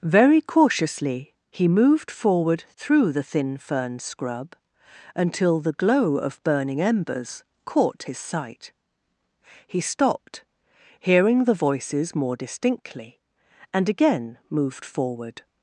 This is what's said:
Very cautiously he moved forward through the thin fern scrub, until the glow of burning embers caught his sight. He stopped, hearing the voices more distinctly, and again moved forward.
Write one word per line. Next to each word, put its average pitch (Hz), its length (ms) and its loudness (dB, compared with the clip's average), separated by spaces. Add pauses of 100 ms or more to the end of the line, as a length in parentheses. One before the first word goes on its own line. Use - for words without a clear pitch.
Very 240 380 6
cautiously 151 920 0 (160)
he 180 160 0
moved 247 420 4
forward 170 540 0 (120)
through 285 360 2
the 139 100 -2
thin 135 360 -4
fern 127 420 -4
scrub, 123 560 -10 (580)
until 175 460 0
the 151 140 -2
glow 196 440 0
of - 260 -8
burning 139 380 -2
embers 170 640 -4 (220)
caught - 380 -2
his 131 160 -10
sight. - 540 -10 (960)
He 180 140 -4
stopped, - 640 -4 (560)
hearing 208 440 4
the 233 100 2
voices 147 600 -2
more 127 220 -2
distinctly, 127 840 -8 (540)
and 190 160 0
again 170 480 0 (120)
moved 143 360 -4
forward. 120 580 -8 (200)